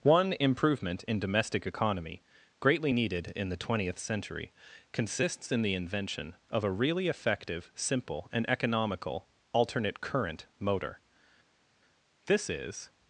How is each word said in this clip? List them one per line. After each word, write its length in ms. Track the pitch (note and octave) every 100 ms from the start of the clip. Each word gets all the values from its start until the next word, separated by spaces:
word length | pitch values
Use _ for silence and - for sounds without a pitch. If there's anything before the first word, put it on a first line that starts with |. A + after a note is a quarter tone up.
One 300 | C#3 E3 F#3+ F3+
improvement 640 | C#3 B2+ D3+ C#3+ F#2 F2+
in 160 | - A2
domestic 480 | F#2+ G#2 - G#2 F#2+
economy 560 | - A2 F#2+ D#2+ E2+ _ - - _
greatly 320 | C3+ E3+ D#3
needed 440 | A#2+ A2 F2+ E2+
in 140 | - F#2+
the 80 | F2+
twentieth 420 | - A2+ F#2 -
century 540 | - G#2+ - D#2+ - _ - - _
consists 580 | - A2 - E3+ - -
in 100 | B2
the 120 | G#2+
invention 640 | F#2 F2 G2+ G2 - D2+ - _
of 160 | A#2
a 60 | G2+
really 380 | F#2+ C3+ F3 F3+
effective 640 | - A#2 G#2 - E2+ -
simple 540 | - - C3 - D2+ -
and 160 | A#2 A2+
economical 800 | B2+ A#2+ A2+ A2 F#2 - - - _ _
"alternate 480 | A#2 A#2+ B2+ G#2 -
current" 460 | - C3+ F#2+ D#2 - _
motor. 400 | G2+ G2 C#2 - _ _ _ _ _ _ _ _ _ _ _ _ -
This 240 | C#3 -
is 400 | D#2 C2 - - _